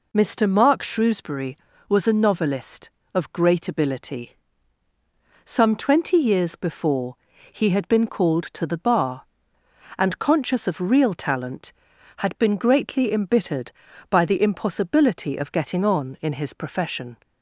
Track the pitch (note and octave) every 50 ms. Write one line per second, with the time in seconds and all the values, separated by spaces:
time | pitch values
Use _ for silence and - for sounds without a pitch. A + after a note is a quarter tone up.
0 | _ _ - G#3 G#3+ - - - A3 G3 F#3+ G3+ A#3 C#4+ B3+ F#3 - - - -
1 | A3 A#3 G#3+ - _ - C#3+ C3+ C3+ C3 C3 _ _ _ _ _ _ _ G3 G3+
2 | - A3+ G#3+ G#3+ G#3+ G#3 F#3+ - E3+ D3 C#3 B2+ - - - - - - _ _
3 | _ _ - F#3+ D#3+ - - - E3+ F3 F3+ E3+ - - D#3+ - D3+ C#3 C3+ B2
4 | - - C#3+ B2 A#2+ - _ _ _ _ _ _ _ _ _ _ _ _ _ _
5 | _ _ _ _ _ _ _ _ _ - - - A3+ A3 A3 - - - C#4 E4
6 | E4 - - E4+ C#4+ A#3 G3+ F#3 F3+ E3 - _ - E3+ - - - D#3 C#3 C3
7 | B2 B2+ B2+ _ _ _ _ _ - - _ - A3 G#3 F3+ G3+ F#3 _ A#3 A3+
8 | A3+ G#3+ - - F#3 E3 D#3+ E3 E3+ - - - E3+ C#3 E3+ E3 _ A#3+ A#3+ F#3+
9 | C#3 B2+ B2+ C3+ - _ _ _ _ _ _ _ _ _ _ _ - - - -
10 | F#3+ F#3+ - _ - - D#4 D#4+ B3+ - C4 A#3+ - F#3+ D#3+ - F3+ F#3 B3 C#4+
11 | C#4 A3 F3 - - D#3 C#3 B2+ B2 B2+ C3 D#3 - - _ _ _ _ _ _
12 | _ - - - - G3 - _ A#3+ G#3 G#3 G3 - A#3 C4 D4 - - - C4+
13 | B3+ - - G#3+ G3+ F3 A#3+ A#3 - - D#3 C3 A#2+ - _ _ _ _ - -
14 | - _ - F3+ E3+ D#3+ G3 - G#3 G#3+ G3 - - G3+ - - F#3+ - - D4+
15 | D4+ B3+ F3+ - - D3+ C3+ - C#3+ - - F3 D3+ - - F3+ G3 G#3+ G3 D3+
16 | C3+ C3 C3+ _ - D#3 C#3 B2+ D3+ C3+ - _ - C#3+ - F#3+ E3+ - - -
17 | B2+ B2 A#2+ _ _ _ _ _